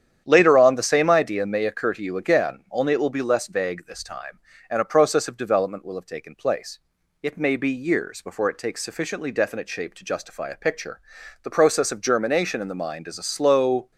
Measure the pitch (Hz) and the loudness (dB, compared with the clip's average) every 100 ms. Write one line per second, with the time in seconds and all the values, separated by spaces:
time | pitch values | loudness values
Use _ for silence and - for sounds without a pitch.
0 | _ _ - 160 165 135 127 127 - 147 | _ _ 4 6 8 8 8 6 0 2
1 | 160 165 120 101 101 104 107 - 120 101 | 4 4 2 -4 -2 -2 -2 -2 -4 -4
2 | 95 92 95 160 82 65 _ 117 143 139 | -6 -6 2 2 2 -8 _ -4 0 0
3 | 143 135 123 120 - 98 92 87 - - | 0 -2 0 0 0 -4 -4 -6 -12 -16
4 | - 69 69 _ _ - _ 113 110 156 | -14 -14 -14 _ _ -20 _ -4 2 4
5 | 147 156 - 123 110 104 95 101 - 92 | 4 2 -2 -10 0 2 2 -6 -10 -12
6 | - 80 82 76 135 82 - - _ _ | -10 -14 -14 -6 -4 -4 -8 -20 _ _
7 | _ _ 147 147 147 135 135 131 147 139 | _ _ -10 -4 -2 0 -2 -4 -2 -2
8 | - - 95 101 101 - 113 - - - | -2 -14 -14 -2 -2 -2 -8 -8 -12 -8
9 | 160 202 151 113 104 110 - - 82 - | -8 -6 -6 -2 -2 -2 -10 -10 -10 -12
10 | - 92 - - 71 71 156 - - - | -8 -8 -8 -12 -12 -4 -4 -4 -14 -16
11 | _ - - _ - - 156 - 135 110 | _ -20 -20 _ -6 2 4 4 -4 -4
12 | 123 120 110 156 175 123 98 92 82 80 | 0 0 2 0 -2 -6 -6 -6 -6 -8
13 | 82 82 - - 143 135 131 127 - | -12 -10 -10 0 4 4 4 0 -4